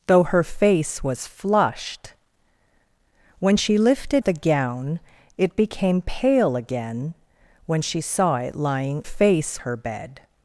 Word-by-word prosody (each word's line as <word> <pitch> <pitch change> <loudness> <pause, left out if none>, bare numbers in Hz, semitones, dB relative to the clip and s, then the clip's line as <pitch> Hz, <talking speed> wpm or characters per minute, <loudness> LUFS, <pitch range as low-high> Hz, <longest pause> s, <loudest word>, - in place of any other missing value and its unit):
"Though 180 -1 +8
her 175 0 +2
face 185 -3 +1
was 130 -3 -4
flushed 205 +1 -1 1.3
when 195 +2 +4
she 210 +1 +2
lifted 270 +4 +3
the 190 - +2
gown, 145 -1 -1 0.4
it 190 -1 0
became 190 -4 +1
pale 255 - +2
again 125 +5 -6 0.5
when 160 -1 -1
she 165 +2 -2
saw 175 +1 +1
it 125 0 -6
lying 140 0 -3
face 190 -7 +1
her 120 -2 -6
bed. 120 +3 -10
165 Hz, 125 wpm, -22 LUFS, 135-195 Hz, 1.3 s, Though